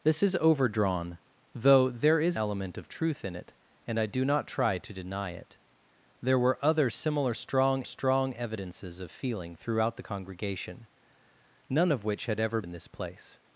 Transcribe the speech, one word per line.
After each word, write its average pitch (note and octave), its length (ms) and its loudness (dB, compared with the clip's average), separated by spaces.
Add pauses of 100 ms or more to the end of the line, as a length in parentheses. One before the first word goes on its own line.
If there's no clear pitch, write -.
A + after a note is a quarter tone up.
This D#3+ 200 4
is G3 140 2
overdrawn, G#2 800 2 (340)
though C3 380 6
there D3 280 2
is E3 200 0
element G2+ 420 -2
of F#2+ 120 -10
truth - 360 -4
in F2+ 120 -6
it, - 160 -12 (340)
and A2+ 140 0
I A2 60 2
do B2+ 180 -2
not C#3 240 0
try A2 300 0
to - 140 -8
deny F#2+ 380 -4
it. - 280 -14 (640)
There C3 180 2
were B2 220 2
other D3 300 2
similar C#3+ 440 0
strong C3+ 500 0
strong C3+ 500 0
evidences G2 640 -6
of F2+ 100 -6
feeling F2+ 460 -6
throughout A2+ 400 0
the G2+ 60 -10
congregation, G2 880 -6 (840)
none D#3+ 220 2
of G#2+ 120 0
which G#2 220 -2
had G#2+ 140 0
ever A2 220 2
in F2+ 100 -8
this F2 160 -10
place. - 500 -10 (180)